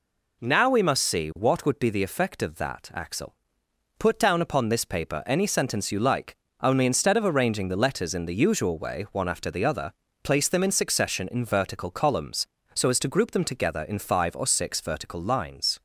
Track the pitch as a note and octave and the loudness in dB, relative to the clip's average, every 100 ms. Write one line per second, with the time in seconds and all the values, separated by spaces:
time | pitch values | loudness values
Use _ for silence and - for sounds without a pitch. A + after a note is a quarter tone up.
0 | _ _ _ _ A#2 D#3+ B3+ B3+ F3+ C3+ | _ _ _ _ 2 4 6 6 4 2
1 | - F#2 D#2 E2 A2+ E3+ D3 C3+ A#2 G#2 | 2 0 -2 0 2 2 0 2 0 0
2 | F#2+ - F#3 - F#2 D#2 D2 B1 - - | -2 -2 -4 -2 -6 -4 -6 -6 -12 -12
3 | E2 - - _ _ _ _ _ _ _ | -8 -8 -10 _ _ _ _ _ _ _
4 | A3 - G#3 E3+ E3+ C#3+ A2+ A#2 - F2 | 0 4 2 2 2 0 2 0 -2 -4
5 | D#2+ D2+ - D3 G3 - C3+ G#2+ - G2 | -4 -6 -2 0 0 0 -2 -4 -4 0
6 | B2+ F#2 - - _ _ C3 C3+ B2+ B2+ | 2 0 -4 -20 _ _ 2 4 2 2
7 | G3 G#3 G#3 C#3 B2 G#2+ F#2 F#2 C3 - | 2 2 2 2 2 0 -2 0 0 0
8 | E2 F2+ E2+ F2+ F3+ A3 F#2+ D#2+ A#1+ C2+ | -4 -4 -4 2 2 2 0 -2 -6 -8
9 | G#2 G2 F2+ E2 F2 E2+ A#2+ C3 D2 _ | -6 -2 -2 -2 -4 -2 -2 -2 -8 _
10 | _ _ - C#3+ - F3+ G3 - - - | _ _ 0 0 2 2 2 0 0 0
11 | G2+ - F#2 B2 A#2 G2 F#2 - F2+ - | 0 -2 -4 -4 0 0 0 -6 -10 0
12 | D3+ G2 C#2 - - _ _ - C3+ B2 | 0 0 -4 -8 -8 _ _ 0 0 2
13 | C#3 E3+ A#3 G3+ E3+ B2+ E2+ D#2+ D2+ G2+ | 0 0 0 0 -2 -2 -2 -2 -4 -6
14 | - F#2 F2 C2+ C3 - F2 - - D#2 | 0 0 0 -2 -2 -2 -2 -6 -4 -4
15 | - F2 F2+ B2+ D2+ C2+ - - | -4 -6 -2 -2 -4 -4 -4 -4